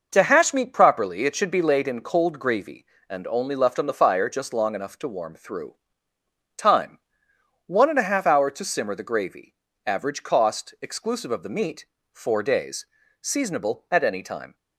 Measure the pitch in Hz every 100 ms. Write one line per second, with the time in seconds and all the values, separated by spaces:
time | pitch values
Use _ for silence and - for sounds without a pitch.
0 | _ 196 185 294 339 269 247 - 175 127
1 | 98 87 139 - 196 185 165 139 135 120
2 | - 175 170 147 127 110 80 60 _ _
3 | _ 95 87 120 131 139 127 - 147 -
4 | 135 92 117 135 - 120 110 104 98 -
5 | 147 95 80 82 - 95 73 _ _ _
6 | _ _ _ _ _ - 214 147 78 _
7 | _ _ _ _ _ _ - 185 285 285
8 | 190 196 175 143 139 - 196 - 107 98
9 | 104 113 92 - - _ _ _ - 98
10 | 139 143 - 147 110 - - - - -
11 | 220 240 143 107 95 156 180 - - _
12 | _ - - 107 107 110 69 - - _
13 | _ _ - 285 240 139 104 - _ 175
14 | 127 95 92 87 65 _ _